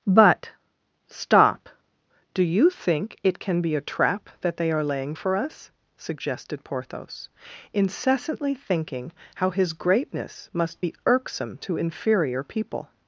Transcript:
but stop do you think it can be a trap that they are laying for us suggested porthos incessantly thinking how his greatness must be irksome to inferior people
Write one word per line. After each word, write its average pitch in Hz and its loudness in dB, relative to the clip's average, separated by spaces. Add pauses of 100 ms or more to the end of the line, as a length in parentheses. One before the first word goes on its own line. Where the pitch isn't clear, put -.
but 196 6 (560)
stop - 4 (640)
do - 0
you 190 4
think 170 -4
it 190 2
can 175 -2
be 165 0
a 143 -4
trap 151 -2 (100)
that 170 -2
they 165 0
are 151 0
laying 143 -2
for 185 -2
us 247 -6 (260)
suggested - -8
porthos - -10 (420)
incessantly 262 0
thinking 156 -4 (240)
how 185 -2
his 185 -2
greatness 180 -2
must 170 -4
be 170 -4 (100)
irksome 240 0
to 170 -4
inferior 160 0
people - -6 (160)